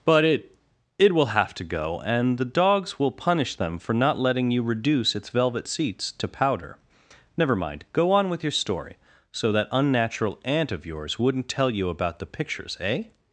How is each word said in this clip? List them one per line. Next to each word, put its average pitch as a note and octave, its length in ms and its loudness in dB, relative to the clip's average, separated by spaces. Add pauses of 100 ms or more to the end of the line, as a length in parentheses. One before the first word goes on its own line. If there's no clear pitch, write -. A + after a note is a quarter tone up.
"But D#3 220 6
it D3 300 0 (420)
it F#3+ 160 6
will C3 240 4
have G#2 180 2
to - 80 -8
go, E2 400 -4
and A#2+ 360 2
the C3 60 0
dogs F#3 520 2
will C#3 140 2
punish E3 440 -2
them E2+ 260 -4
for - 140 -4
not C3 240 2
letting B2+ 320 0
you B2 140 2
reduce A#2 500 0
its G#2 160 -8
velvet B2 380 0
seats - 460 -6
to - 140 -6
powder. A#2 500 -2 (580)
Never C#3+ 200 2
mind, D2+ 360 -4
go E3+ 200 2
on G3 180 4
with F3 120 -4
your D3+ 100 -4
story; E2 440 -4 (380)
so A2+ 180 0
that G#2 220 0
unnatural A#2+ 720 0
aunt D3 260 -2
of F2 140 -8
yours D#2 340 -8
wouldn't C3 300 0
tell C3 200 0
you G2 200 -2
about E2+ 300 -4
the F#2 60 -6
pictures, - 540 -10
eh?" B2 280 -4 (260)